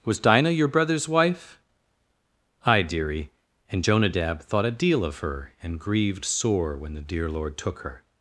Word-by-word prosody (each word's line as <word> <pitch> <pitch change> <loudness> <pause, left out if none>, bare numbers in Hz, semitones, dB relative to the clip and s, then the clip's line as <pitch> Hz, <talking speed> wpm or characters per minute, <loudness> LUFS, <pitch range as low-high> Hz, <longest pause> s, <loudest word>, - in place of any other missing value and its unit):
"Was 110 -2 -1
Dinah 120 +8 +6
your 160 -3 +3
brother's 160 +1 +1
wife?" 165 +1 +1 1.0
"Aye, - - +5
dearie, 75 -2 -5 0.4
and 90 -3 -3
Jonadab 90 -7 +1
thought 105 +6 0
a - - 0
deal 155 +1 +1
of 75 -2 -6
her, 70 -1 -8
and 85 -2 -8
grieved 100 0 -1
sore 90 - 0
when 75 +2 -11
the 75 - -11
dear 80 +2 -5
Lord 75 -1 -6
took - - -6
her. - - -12
95 Hz, 170 wpm, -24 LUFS, 80-125 Hz, 1.0 s, Dinah